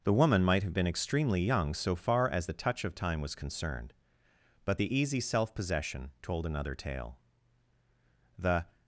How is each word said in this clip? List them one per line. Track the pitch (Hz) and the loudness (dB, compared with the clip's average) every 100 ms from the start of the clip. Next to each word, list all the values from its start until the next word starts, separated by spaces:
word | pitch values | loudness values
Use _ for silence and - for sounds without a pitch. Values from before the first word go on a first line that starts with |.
The | - | 4
woman | 104 160 101 | 6 6 6
might | 90 95 | 6 4
have | 98 | 2
been | 92 90 | 0 0
extremely | 85 - 143 147 92 | 0 -2 0 2 2
young | 92 123 76 | 2 2 0
so | - 98 | -2 -2
far | 87 - 120 127 | -2 0 2 2
as | 87 | 0
the | 82 | -4
touch | 80 123 - | -4 -4 -4
of | 87 | -6
time | - 87 80 | -4 -2 -2
was | 71 | -4
concerned, | - 71 - 80 64 57 _ _ _ _ _ _ _ | -6 -8 -6 -6 -6 -10 _ _ _ _ _ _ _
but | - 98 | -4 0
the | 104 | 0
easy | 135 143 135 | 0 0 -2
self | - 117 110 | 0 0 0
possession | - 90 80 - 67 67 - | -4 -2 -2 -2 -8 -12 -12
told | - 85 82 | -6 -4 -2
another | 76 69 | -2 -4
tale. | 67 73 65 60 64 _ _ _ _ _ _ _ _ _ _ _ - | -6 -6 -6 -8 -14 _ _ _ _ _ _ _ _ _ _ _ -2
The | 90 85 87 _ | 0 0 -2 _